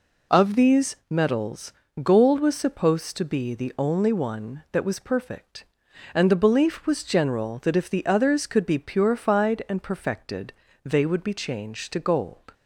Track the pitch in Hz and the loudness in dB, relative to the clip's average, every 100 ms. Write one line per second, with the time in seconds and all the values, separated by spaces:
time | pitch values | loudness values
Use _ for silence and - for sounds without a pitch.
0 | _ _ _ 170 202 208 254 269 269 - | _ _ _ 4 4 4 4 4 0 -10
1 | _ 160 156 120 107 - - _ _ - | _ -2 0 -2 -4 -10 -18 _ _ -6
2 | 139 196 254 277 294 285 277 - 165 160 | 4 6 6 4 0 0 -6 0 0 0
3 | - - 165 143 120 117 127 - 143 170 | -6 -8 -4 -4 -4 -6 -6 -4 -2 0
4 | 214 208 123 110 107 143 _ 160 190 190 | 0 0 -4 -6 -10 -14 _ -4 -4 -6
5 | - 254 - - _ - _ _ _ - | -4 -4 -4 -16 _ -20 _ _ _ -20
6 | - 160 185 190 214 247 320 - - 294 | -4 2 4 4 4 4 2 0 -4 -4
7 | - 185 143 117 110 120 - 165 - 190 | 0 0 0 -2 -4 -4 -2 -2 -2 -4
8 | - 202 269 294 - 226 175 147 - 196 | 0 2 2 0 0 -2 0 -4 -2 0
9 | 202 233 - 202 214 220 - 196 - 185 | 0 0 0 2 2 -2 -4 -8 -6 -6
10 | - 110 - 95 107 _ _ _ 135 151 | -6 -6 -8 -10 -10 _ _ _ -2 0
11 | 151 175 208 202 - 107 107 110 - 175 | 0 -2 -4 -8 -8 -8 -10 -14 -8 -6
12 | 170 160 90 - - _ | 0 -2 -2 -14 -20 _